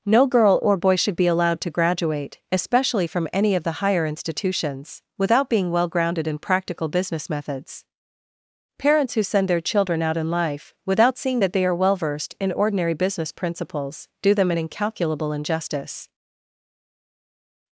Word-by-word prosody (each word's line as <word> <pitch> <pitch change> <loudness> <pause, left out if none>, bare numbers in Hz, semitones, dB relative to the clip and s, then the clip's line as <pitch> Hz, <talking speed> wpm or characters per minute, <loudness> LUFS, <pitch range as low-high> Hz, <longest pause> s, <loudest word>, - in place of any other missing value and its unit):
No 225 +6 +6
girl 230 -7 +5
or 205 -2 +4
boy 190 +1 +3
should 185 +1 +1
be 180 +1 +2
allowed 170 -1 +2
to 175 - -3
graduate, 165 -4 -1
especially 220 +1 +2
from 165 0 -3
any 200 +1 +2
of 180 -3 0
the 165 +4 -4
higher 185 -5 +2
institutions, 155 -2 -4 0.2
without 235 +8 +3
being 200 -7 +1
well 175 0 +1
grounded 170 -1 -1
in 155 -1 -3
practical 180 -2 -1
business 170 -1 -3
methods. 145 -3 -7 0.9
Parents 290 -3 +3
who 220 - +2
send 200 -1 +1
their 175 -2 +1
children 175 -2 +1
out 160 0 0
in 160 0 -2
life, 165 -4 -3
without 225 +6 +4
seeing 255 -4 -1
that 190 -3 +2
they 185 -2 +1
are 180 - +2
well 190 +3 +3
versed 150 -4 -4
in 195 -1 0
ordinary 190 -5 0
business 180 -1 -2
principles, 155 -5 -6
do 200 +1 +4
them 190 -3 +2
an 170 - 0
incalculable 160 -3 -3
injustice. 150 -1 -4
175 Hz, 160 wpm, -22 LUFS, 160-195 Hz, 0.9 s, No